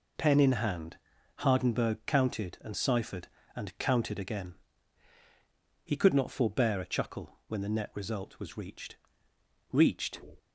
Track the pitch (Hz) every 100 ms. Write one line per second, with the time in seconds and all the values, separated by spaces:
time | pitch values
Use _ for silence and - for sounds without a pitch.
0 | _ - 156 143 139 117 110 87 80 -
1 | _ _ _ - 143 127 123 113 117 110
2 | - 139 131 - 92 - - 104 - 120
3 | 110 90 - _ _ - 104 _ - 123
4 | 110 104 95 107 90 - _ _ _ _
5 | _ _ _ _ _ _ _ _ - 139
6 | 190 139 123 - 113 - 117 101 90 -
7 | 110 - - _ _ 107 98 110 104 104
8 | 98 107 92 - 101 - 92 - - -
9 | _ _ _ _ _ _ _ 131 156 90
10 | - - - - _